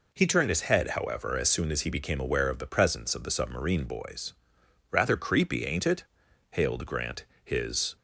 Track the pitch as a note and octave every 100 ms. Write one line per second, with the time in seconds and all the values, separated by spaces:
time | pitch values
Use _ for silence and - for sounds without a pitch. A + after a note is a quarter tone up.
0 | _ - F3+ F3+ B2+ F2+ - G#2 - -
1 | - A#1+ A1 B1+ - - D#2+ D2 D#2+ D2+
2 | - C#2+ C2 C#2+ C2+ B1+ C2 - F2+ B1
3 | A1+ - - - B1+ B1 D#2 F2+ B1 A#1
4 | - - - - _ _ _ _ _ F#2
5 | B2 F#2 - A2 F3 A#1 B1 E2 D#3+ F3
6 | - _ _ _ _ - C#2 B1 - C2
7 | A#1 - - _ - B1+ A1+ - - -